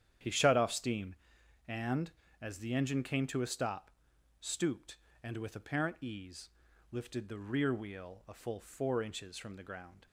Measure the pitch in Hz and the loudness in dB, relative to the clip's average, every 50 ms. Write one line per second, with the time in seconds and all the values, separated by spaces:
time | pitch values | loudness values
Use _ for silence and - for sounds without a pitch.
0 | _ _ _ _ - 117 - - - 143 127 120 117 107 - - - 123 117 104 | _ _ _ _ -4 -2 2 8 10 10 10 10 6 4 2 -2 0 0 0 0
1 | 98 92 92 - _ - - - - - - _ _ - 113 113 117 120 127 147 | -2 -6 -10 -14 _ -20 -20 -20 -20 -20 -20 _ _ -6 -4 -2 0 2 2 2
2 | 165 165 - _ _ - - _ 113 107 98 90 107 113 123 135 139 131 139 135 | 0 -2 -8 _ _ -20 -16 _ -8 -8 -8 -6 -2 0 2 2 2 2 2 0
3 | 123 - 143 135 135 131 - 135 123 - - - 127 110 98 95 - - _ _ | 0 0 0 0 0 0 0 0 0 0 0 -2 -2 -2 -2 -6 -10 -18 _ _
4 | _ _ _ _ _ _ _ _ - - - - 175 160 117 - - - - _ | _ _ _ _ _ _ _ _ -8 -8 -2 0 2 0 0 -2 -8 -18 -20 _
5 | _ - - - - 113 117 113 113 110 - 107 - - 143 147 156 165 175 - | _ -20 -20 -14 -10 -8 -6 -4 -6 -6 -8 -10 -8 -2 0 0 0 0 -2 -6
6 | 139 120 107 101 92 92 90 - - - _ _ - - - - - _ - 123 | -8 -8 -8 -8 -10 -12 -14 -14 -16 -18 _ _ -20 -20 -20 -20 -16 _ -6 -6
7 | 117 - - 123 110 98 110 104 101 101 120 143 143 139 127 107 110 101 98 95 | -6 -4 -6 -6 -4 -4 -8 -8 -4 -2 2 2 4 4 2 0 -2 -8 -8 -8
8 | 92 90 92 98 - - 101 - - 120 110 98 - - - - 135 135 127 117 | -10 -12 -14 -16 -16 -18 -18 -8 -6 -6 -6 -6 -8 -16 -6 -2 0 2 2 2
9 | 110 110 98 - 104 92 87 - - 110 95 95 90 98 95 92 90 87 95 98 | 0 -2 -6 -8 -10 -10 -12 -10 -10 -10 -10 -10 -10 -10 -10 -12 -12 -14 -18 -20
10 | - - | -20 -20